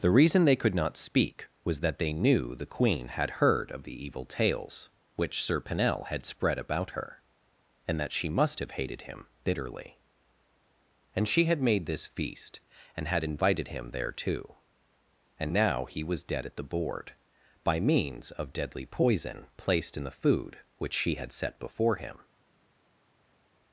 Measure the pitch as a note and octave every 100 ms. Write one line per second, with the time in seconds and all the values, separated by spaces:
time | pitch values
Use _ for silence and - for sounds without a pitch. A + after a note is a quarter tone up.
0 | F2+ G#2+ D#3+ F#3 D#3+ C3+ A2+ F2+ D2+ -
1 | - C3 - - - _ F#2+ D2 D#2+ D#2
2 | D#2 D#2 A#2 A2+ A#1+ B1 D2 - B2 D2+
3 | B1 - D2 - C#3+ C#2+ G1+ C#2 C2 B1
4 | C#2 C2 B1+ - A2 B1 G1+ - - _
5 | _ - E2+ - - D#2+ - F2 A#2 A1+
6 | - D2 - - F2 B1+ - D#2+ F2+ -
7 | - - _ _ _ _ _ _ - D#2+
8 | D2 - D#2+ F2+ C#3+ - C#2 - C2 A1+
9 | - G#1 - _ F#2 F2 B1+ A1 - -
10 | _ _ _ _ _ _ _ _ _ _
11 | _ - G#2+ E3+ E3 E3 B2+ G#2 E2 D#2
12 | - - C#2 - - - _ - - -
13 | D#2+ F2 D#2 D2+ F#2+ E2+ C#2 C#2+ A#1+ C2
14 | A#1 - - D2 - - _ _ _ _
15 | _ _ _ - D#2 F#2 G#2+ B1+ C2 D#2
16 | D#2 E2+ - C#2+ - - C#2 E2+ D#2 G1+
17 | - - _ _ _ _ - E2 A2 D#3
18 | D2 A#1 - - D2 - C#2+ C2+ C2+ -
19 | B2 G2 C2+ G#1 - - - F2 - -
20 | C#2 - D3+ E2+ G1+ - _ _ C#2+ -
21 | F2+ D2 B1 - C2+ - B1 - A#2 G2+
22 | - - _ _ _ _ _ _ _ _
23 | _ _ _ _ _ _ _